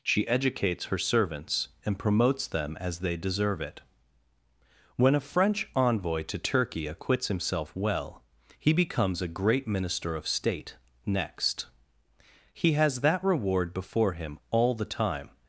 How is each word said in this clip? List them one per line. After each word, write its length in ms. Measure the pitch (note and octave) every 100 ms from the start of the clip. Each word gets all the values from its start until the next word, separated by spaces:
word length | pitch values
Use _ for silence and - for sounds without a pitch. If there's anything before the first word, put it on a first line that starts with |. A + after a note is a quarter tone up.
She 240 | - - A2
educates 580 | B2+ C3+ - F#2+ E2+
her 120 | - F#2
servants, 720 | - A#2 F#2 D2+ D2+ - - _
and 140 | G#2+ G2
promotes 480 | G#2+ G#2 B2 C#3 -
them 300 | D#2+ D2 D#2
as 200 | F2+ E2+
they 180 | F2+ E2+
deserve 440 | F#2+ F#2 G#2 F2
it. 200 | D2 - - _ _ _ _ _ _ _ _ _ _
When 200 | - C3
a 40 | C#3+
French 500 | - F3+ G3+ G#3 -
Envoy 480 | C3 B2+ A2 F2 D#2+
to 140 | D#2+ E2
Turkey 500 | - B2+ A#2+ E2 D2
acquits 400 | - - B2+ -
himself 480 | F#2 - F2 D2+
well, 480 | F#2+ G#2 F2 C#2+ - _ _ _ -
he 160 | D3+
becomes 480 | D#3+ F3 - F#2+ F2
a 60 | F2+
great 400 | E2+ G2 C3 -
Minister 480 | G2+ F2+ - F2
of 120 | D#2+ -
State, 480 | - A#2 F2 - - _ _
next. 600 | - G2 D#2+ - - - - _ _ _ _ _ - - _
He 200 | - E3
has 280 | D3+ D3+ B2
that 220 | C#3+ F3
reward 500 | F#3+ F#3 G2 F#2 F2
before 400 | F#2 - A2+ G#2
him 260 | E2 D#2 D2 _
all 240 | A2+ B2
the 100 | A#2
time. 440 | G#2 - G#2+ D2+ C#2+ _